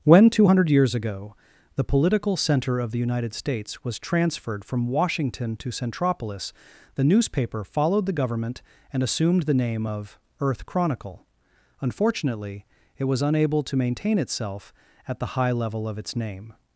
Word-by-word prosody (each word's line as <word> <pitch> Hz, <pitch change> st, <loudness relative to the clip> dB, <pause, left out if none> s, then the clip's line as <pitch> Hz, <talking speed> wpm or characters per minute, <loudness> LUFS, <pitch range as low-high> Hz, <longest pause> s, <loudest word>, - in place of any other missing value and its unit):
When, 185 Hz, +9 st, +11 dB
two 215 Hz, -2 st, +6 dB
hundred 185 Hz, -3 st, +6 dB
years 135 Hz, -4 st, +5 dB
ago, 105 Hz, -2 st, -5 dB, 0.4 s
the 135 Hz, -, +1 dB
political 190 Hz, +9 st, +2 dB
center 130 Hz, -5 st, +1 dB
of 120 Hz, -3 st, -3 dB
the 120 Hz, -, -3 dB
United 120 Hz, -2 st, -2 dB
States 110 Hz, -4 st, -5 dB
was 120 Hz, -4 st, -5 dB
transferred 155 Hz, -12 st, -1 dB
from 120 Hz, +4 st, -2 dB
Washington 130 Hz, -5 st, -1 dB
to 125 Hz, +3 st, -7 dB
Centropolis, 115 Hz, -, -3 dB, 0.4 s
the 135 Hz, -, 0 dB
newspaper 140 Hz, -, +2 dB
followed 165 Hz, -, +1 dB
the 195 Hz, -, -1 dB
government 120 Hz, -4 st, -3 dB, 0.3 s
and 130 Hz, -1 st, 0 dB
assumed 165 Hz, +8 st, +2 dB
the 145 Hz, -4 st, +2 dB
name 115 Hz, -2 st, -2 dB
of 105 Hz, -2 st, -7 dB, 0.2 s
Earth 135 Hz, -4 st, -2 dB
Chronicle. 140 Hz, -, -3 dB, 0.6 s
Unfortunately, 120 Hz, -, -2 dB, 0.3 s
it 135 Hz, -, -1 dB
was 135 Hz, 0 st, +1 dB
unable 155 Hz, 0 st, +2 dB
to 135 Hz, -, -6 dB
maintain 135 Hz, -, +1 dB
itself 100 Hz, -, -5 dB, 0.4 s
at -, -, -5 dB
the -, -, -5 dB
high 125 Hz, -1 st, +1 dB
level 110 Hz, -2 st, -3 dB
of 105 Hz, -, -7 dB
its 110 Hz, -, -7 dB
name. 110 Hz, -2 st, -7 dB
125 Hz, 160 wpm, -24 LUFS, 110-155 Hz, 0.6 s, When